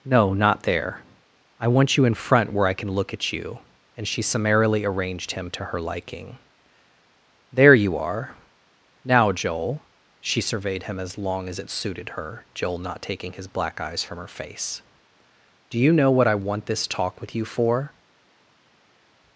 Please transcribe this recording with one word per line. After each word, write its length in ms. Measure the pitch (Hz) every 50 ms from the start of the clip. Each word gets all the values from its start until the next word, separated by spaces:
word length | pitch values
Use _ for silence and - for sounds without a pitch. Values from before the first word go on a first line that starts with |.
| _
"No, 300 | 135 131 120 107 95 98
not 300 | 98 104 104 101 - -
there; 400 | 104 90 80 - - - - - - - _ _ _ _ _ _ _ _ _
I 80 | 117
want 280 | 120 120 131 139 131 -
you 100 | - 131
in 100 | 120 110
front 360 | - - - 135 120 107 82
where 140 | 101 101 101
I 80 | 92 95
can 180 | - - 101
look 220 | 95 98 95 - -
at 180 | - - -
you," 280 | - 85 85 82 - 117 - _ _ _ _ _ _
and 120 | - 107
she 160 | - - - 113
summarily 600 | - - 117 107 107 107 107 110 110 107 107 101
arranged 500 | 101 95 95 92 92 92 87 - - -
him 180 | 92 92 85
to 140 | - - 98
her 140 | - - 90
liking. 600 | 82 85 85 87 - - - 87 92 95 123 - _ _ _ _ _ _ _ _ _ _ _ _ _ _ _ _ _ _ _ _ _ _ 120
"There 220 | 123 135 147 139
you 200 | 117 101 95 82
are! 400 | 78 78 82 95 113 135 - - - _ _ _ _ _ _ _ _ _ _ _ _ _
Now, 280 | 127 127 123 113 104
Joel," 540 | 95 - - 92 82 82 82 101 139 151 _ _ _ _ _ _ _ _
she 220 | - - - 117
surveyed 420 | - - - 104 98 101 95 92 -
him 160 | - 101 90
as 200 | 92 90 - -
long 280 | 101 95 95 95 92
as 120 | 92 90 98
it 100 | 95 82
suited 400 | - - - 104 90 - 85 -
her, 380 | - - 82 78 113 117 - _ _
Joel 240 | - 104 90 90 87
not 240 | 90 92 - - -
taking 300 | - 98 - - 92 -
his 140 | - 95
black 320 | 92 _ 95 87 80 - -
eyes 240 | 80 78 85 82 -
from 140 | - 92
her 100 | 87 87
face, 540 | 87 - - - - - - - - - - _ _ _ _ _ _ _ _ _ _ _ _ _ _ _ _ _ _
"do 80 | -
you 140 | 117 127 151
know 220 | 170 156 139 135
what 160 | 131 127 120 113
I 60 | 107
want 320 | 104 98 101 101 107 -
this 200 | - 110 - -
talk 320 | - - - 92 92 - -
with 160 | 113 - -
you 100 | 113 110
for?" 480 | - - - 120 117 120 127 139 147 _ _ _ _ _ _ _ _ _ _ _ _ _ _ _ _ _ _ _ _ _ _ _ _ _ _ _ _ _